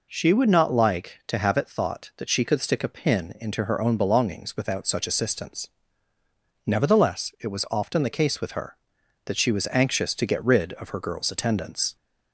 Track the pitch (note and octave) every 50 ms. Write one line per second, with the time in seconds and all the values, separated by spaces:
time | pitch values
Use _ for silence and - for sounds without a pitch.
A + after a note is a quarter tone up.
0 | _ _ - - - D#3+ F#3+ A#3+ C4+ G#3+ F#3+ E3+ D#3 - B2 A#2 A2 G#2+ F#2 F2
1 | - - - _ _ - - G2+ G#2 G2+ G2 - - _ - - G2 F2 - -
2 | - - _ - A#2 - - - A#2+ - D#3 C3 - - B2+ - - - - -
3 | - E3+ A#2+ F#2+ E2+ F2 - - A2+ A2 G2 - G#2 F#2 A2 - A2 A#2 A#2 G2+
4 | G2+ F#2+ G#2+ B2+ B2 F#2+ D#2 - - - - - G#2 - F#2+ F#2+ - - - F2+
5 | - F#2 - - A#2 G#2+ - - - - - - - _ _ _ _ _ _ _
6 | _ _ _ _ _ _ _ _ _ _ _ _ _ - G#2 G#2+ B2 D3+ G#3+ A3
7 | D#3+ F#2+ F2 - - - _ _ - A2 G2 G2 - - A2+ G#2+ G#2 - - E3+
8 | C#3+ A2+ - - D#3 C#3+ - - - - - - - - - _ _ _ _ _
9 | _ _ _ _ _ - B2+ - - B2 G#2+ G2+ - - - B2+ C3+ B2+ - -
10 | F2+ - - - B2 G2+ G#2 - - A#2+ B2+ G#2 E2+ F2 - - G#2 - - F#2+
11 | - F#2+ E2+ - - - G2 - - A#2 A2 F#2+ E2 - - - - - - _
12 | _ _ _ _ _ _